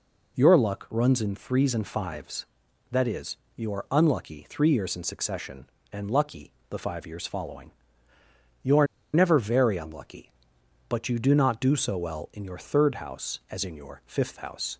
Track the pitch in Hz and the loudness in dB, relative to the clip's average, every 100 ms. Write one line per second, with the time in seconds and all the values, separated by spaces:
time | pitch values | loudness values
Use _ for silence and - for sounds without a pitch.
0 | _ _ _ - 139 175 107 98 - 113 | _ _ _ 4 6 8 4 -2 -4 2
1 | 123 120 104 95 - 127 135 117 101 110 | 2 2 0 -4 -2 2 2 0 -2 -4
2 | 92 76 - - - _ _ _ _ 127 | -4 -8 -10 -14 -14 _ _ _ _ -2
3 | 120 87 - - _ - 110 101 - 143 | 0 -2 -8 -14 _ -8 -6 -6 0 4
4 | 165 104 - 76 - - 151 127 92 90 | 4 2 -4 -16 -14 0 2 4 0 -6
5 | 82 - - 95 - 67 67 _ _ 101 | -8 -6 -6 -6 -8 -14 -16 _ _ -8
6 | 101 127 147 78 - _ _ 104 - 87 | 0 0 0 -8 -18 _ _ -6 -6 -6
7 | 78 82 - 98 78 71 67 _ _ _ | -10 -12 -8 -8 -8 -10 -16 _ _ _
8 | _ _ _ _ _ _ 127 147 143 _ | _ _ _ _ _ _ 2 4 4 _
9 | _ 160 180 151 104 123 123 92 80 80 | _ 2 4 4 4 2 2 0 -6 -12
10 | - 65 - _ _ _ _ _ _ 113 | -14 -18 -20 _ _ _ _ _ _ -6
11 | - 120 127 147 131 117 131 143 - 95 | -2 0 4 4 4 2 2 2 0 -2
12 | 85 80 - 104 98 90 - 143 151 123 | -4 -6 -8 -10 -10 -10 -2 2 2 0
13 | 71 67 - - _ 90 95 78 71 71 | -10 -10 -10 -12 _ -8 -8 -8 -14 -16
14 | _ - 131 - - - - | _ -4 -4 -6 -14 -10 -10